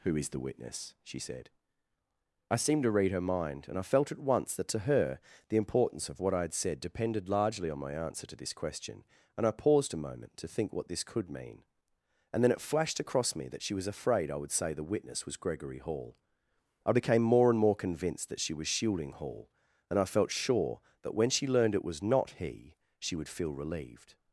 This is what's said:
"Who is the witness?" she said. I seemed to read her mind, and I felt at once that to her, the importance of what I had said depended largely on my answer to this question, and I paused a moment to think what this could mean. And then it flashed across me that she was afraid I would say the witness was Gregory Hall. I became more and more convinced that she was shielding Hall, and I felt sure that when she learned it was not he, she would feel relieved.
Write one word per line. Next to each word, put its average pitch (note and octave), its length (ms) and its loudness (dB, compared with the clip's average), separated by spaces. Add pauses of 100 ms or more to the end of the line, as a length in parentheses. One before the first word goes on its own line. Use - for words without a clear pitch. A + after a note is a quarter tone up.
"Who E2+ 140 0
is D2+ 140 -2
the C#2 100 -6
witness?" B1+ 640 -10
she - 160 -10
said. B1 320 -10 (960)
I - 60 4
seemed D3 280 2
to A#2 80 4
read G2 200 4
her F#2 100 -2
mind, E2+ 480 -2
and D#2 80 -4
I F#2+ 60 -4
felt C#3 280 2
at - 80 -8
once B2+ 360 0
that - 140 -4
to A2+ 100 -2
her, G2 400 2 (300)
the A2 80 2
importance A2 520 2
of C#2+ 100 -10
what F#2+ 140 2
I F2+ 80 0
had E2 120 -4
said D#2 260 -2
depended G#2+ 500 -4
largely G2+ 400 0
on D2 100 -4
my C#2 140 -6
answer D#2+ 340 -6
to - 80 -14
this B1+ 160 -10
question, - 540 -8 (320)
and G#2+ 80 0
I A2 60 6
paused C#3+ 420 4
a D2+ 140 -4
moment B1 300 -12
to - 100 -10
think - 260 -2
what - 140 -4
this F2 160 -6
could G2 260 -4
mean. B1+ 340 -12 (680)
And A#2 100 4
then B2 80 8
it - 80 2
flashed - 400 0
across - 360 0
me C#2 140 -6
that - 120 -10
she - 120 -4
was F#2+ 140 -2
afraid G2+ 440 0
I C#2+ 60 -4
would D2 140 -6
say E2 220 0
the D2+ 100 -4
witness - 420 -4
was - 120 -8
Gregory C#2+ 420 -6
Hall. C2+ 360 -6 (720)
I A2 60 4
became A#2 300 4
more A#2+ 280 8
and A2+ 80 4
more G#2+ 160 6
convinced F2 540 -4
that - 120 -8
she - 140 -4
was D2+ 140 -4
shielding E2+ 440 0
Hall, A#1+ 380 -10 (400)
and G2 80 4
I F#2+ 60 4
felt - 260 2
sure E2 500 0 (220)
that - 120 -6
when A2+ 140 4
she C#3 180 0
learned A#2 280 4
it F#2+ 100 0
was E2 160 -6
not A#2 380 2
he, B1+ 380 -10 (240)
she - 160 -4
would D2+ 120 -6
feel D#2+ 240 -4
relieved. C#2+ 640 -8 (180)